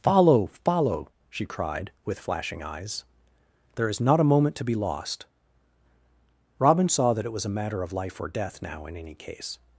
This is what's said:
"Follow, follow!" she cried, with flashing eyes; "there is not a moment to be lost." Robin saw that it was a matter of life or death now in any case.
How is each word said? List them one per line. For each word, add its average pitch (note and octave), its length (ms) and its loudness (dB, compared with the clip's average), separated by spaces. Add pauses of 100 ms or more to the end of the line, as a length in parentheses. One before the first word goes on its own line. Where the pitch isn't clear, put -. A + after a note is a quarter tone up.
"Follow, E3+ 440 6 (180)
follow!" C3+ 440 0 (200)
she - 160 -6
cried, E2 460 -6 (120)
with G#2 160 -6
flashing E2 420 -6
eyes; D#2 440 -10 (720)
"there A2+ 120 0
is G#2 140 -4
not C#3 180 4
a D#3+ 60 4
moment D3 320 4
to - 80 -6
be A#2 100 0
lost." E2+ 500 -6 (1300)
Robin E3 300 4
saw B2 260 2
that G#2+ 120 -4
it A2+ 60 -6
was G#2+ 140 -6
a G#2 40 -2
matter G#2 340 -4
of F2 80 -8
life F#2 280 -6
or - 80 -6
death G2+ 340 -6
now D#2+ 240 -10
in D#2+ 100 -10
any D#2+ 180 -12
case. - 460 -14 (180)